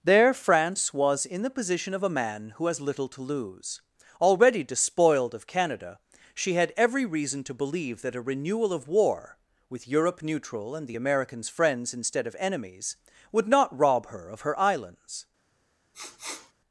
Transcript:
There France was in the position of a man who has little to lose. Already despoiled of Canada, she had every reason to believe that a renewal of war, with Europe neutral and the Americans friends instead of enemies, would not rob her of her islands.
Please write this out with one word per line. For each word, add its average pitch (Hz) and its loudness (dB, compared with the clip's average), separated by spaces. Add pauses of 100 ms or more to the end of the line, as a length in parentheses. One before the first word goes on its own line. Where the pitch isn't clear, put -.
There 214 8
France 175 0
was 139 2
in 185 -6
the 262 -4
position 190 -4
of 190 -4
a 196 0
man 110 -4
who 156 -4
has 160 -2
little 139 -4
to - -16
lose. 127 -8 (380)
Already 196 6
despoiled 131 2
of 107 -14
Canada, 123 -4 (340)
she - -2
had 170 2
every 247 2
reason 147 -4
to 139 -10
believe 135 -4
that 123 -6
a 123 -4
renewal 165 -2
of 131 -6
war, 156 2 (320)
with 127 -12
Europe 160 0
neutral 135 -6
and 156 -10
the 117 -8
Americans 127 -2
friends 131 0
instead 120 -4
of 110 -10
enemies, 113 -6 (380)
would 214 0
not 247 2
rob 135 4
her 90 -14
of 107 -14
her 147 -2
islands. 143 -4 (1400)